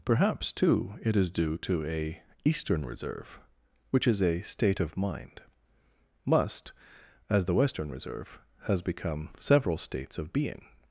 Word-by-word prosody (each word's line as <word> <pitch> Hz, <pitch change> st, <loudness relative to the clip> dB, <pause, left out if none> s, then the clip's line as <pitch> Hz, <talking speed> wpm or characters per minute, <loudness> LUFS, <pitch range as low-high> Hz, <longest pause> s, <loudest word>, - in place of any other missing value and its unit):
Perhaps -, -, +2 dB
too 100 Hz, -, +2 dB
it 110 Hz, -1 st, +1 dB
is 95 Hz, -3 st, +4 dB
due 80 Hz, -2 st, -1 dB
to 85 Hz, -5 st, -1 dB
a 80 Hz, 0 st, -4 dB, 0.2 s
Eastern 145 Hz, -, +2 dB
Reserve, -, -, -9 dB, 0.5 s
which 130 Hz, 0 st, +3 dB
is 110 Hz, -5 st, +4 dB
a 85 Hz, -2 st, +2 dB
State 105 Hz, 0 st, +1 dB
of 80 Hz, -2 st, -2 dB
Mind, 95 Hz, -1 st, -5 dB, 0.8 s
must -, -, +2 dB, 0.6 s
as 100 Hz, -3 st, +3 dB
the 90 Hz, -, +1 dB
Western 120 Hz, -, +2 dB
Reserve 65 Hz, -, -9 dB, 0.2 s
has 95 Hz, -3 st, 0 dB
become 85 Hz, -3 st, -4 dB
several 130 Hz, -, +4 dB
States 65 Hz, -2 st, -5 dB
of 80 Hz, +3 st, -7 dB
Being. 145 Hz, +1 st, -3 dB
90 Hz, 145 wpm, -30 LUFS, 80-105 Hz, 0.8 s, is